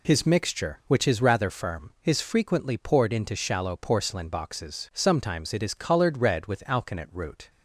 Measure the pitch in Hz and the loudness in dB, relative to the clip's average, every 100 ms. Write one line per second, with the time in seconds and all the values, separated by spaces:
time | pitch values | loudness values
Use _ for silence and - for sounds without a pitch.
0 | - 151 160 170 - - 82 76 _ 135 | 4 2 4 2 0 -6 -6 -8 _ 2
1 | - 110 127 117 98 - 90 82 73 _ | 4 4 4 4 0 -2 -6 -6 -12 _
2 | - 151 - 226 214 165 131 117 - 147 | 0 0 0 -2 2 -2 0 -6 4 4
3 | 113 113 104 104 - 98 92 87 - 110 | 4 0 -2 -4 -2 -2 -2 -6 0 0
4 | - 95 82 82 78 - 78 - - - | 0 -6 -6 -8 -8 -12 -12 -12 -12 0
5 | 196 160 110 82 80 107 107 - - 170 | 2 2 0 -6 -6 -4 -4 -6 0 2
6 | 175 135 117 82 - 98 - 127 - 90 | 2 2 2 2 -4 -8 -2 -4 -2 -8
7 | 76 85 78 - - _ | -8 -8 -10 -10 -20 _